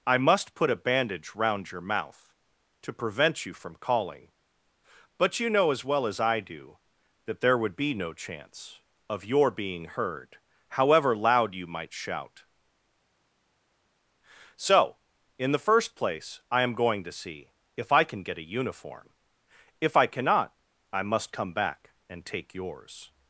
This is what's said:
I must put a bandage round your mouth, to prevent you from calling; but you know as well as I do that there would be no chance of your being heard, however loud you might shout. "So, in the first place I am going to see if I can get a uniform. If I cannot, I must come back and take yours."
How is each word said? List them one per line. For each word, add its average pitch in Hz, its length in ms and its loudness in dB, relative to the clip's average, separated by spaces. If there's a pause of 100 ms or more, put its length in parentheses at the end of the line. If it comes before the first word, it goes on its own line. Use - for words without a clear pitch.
I 127 100 4
must 156 380 2
put 151 160 2
a 113 40 2
bandage 117 600 -2
round 104 360 -2
your 90 100 -10
mouth, 90 520 -6 (480)
to - 100 -8
prevent 123 540 0
you 92 80 -10
from 82 220 -14
calling; 87 560 -2 (880)
but 185 200 0
you 233 80 -2
know 202 220 4
as 127 160 -2
well 135 220 0
as 98 120 -4
I 113 200 2
do 76 400 -14 (480)
that 107 140 -6
there 127 160 4
would 107 180 -2
be 143 180 -4
no 87 180 -6
chance - 720 -16 (260)
of 98 160 -4
your 131 280 4
being 92 340 -6
heard, 80 540 -8 (300)
however 139 460 4
loud 113 380 4
you 90 140 -8
might 82 260 -8
shout. 78 520 -10 (2000)
"So, 165 400 4 (420)
in 131 140 0
the 143 80 0
first - 340 2
place - 560 -6
I 123 120 2
am 123 120 0
going 110 300 0
to 85 80 -12
see 76 400 -14 (240)
if 120 160 -4
I 151 100 6
can 107 220 -6
get 85 140 -8
a 82 40 -14
uniform. 82 680 -8 (680)
If 160 160 0
I 135 120 6
cannot, 143 480 -2 (360)
I 98 120 -2
must 107 280 -2
come 98 200 -6
back 87 400 -6 (160)
and 87 180 -16
take - 260 -10
yours." 87 600 -12 (180)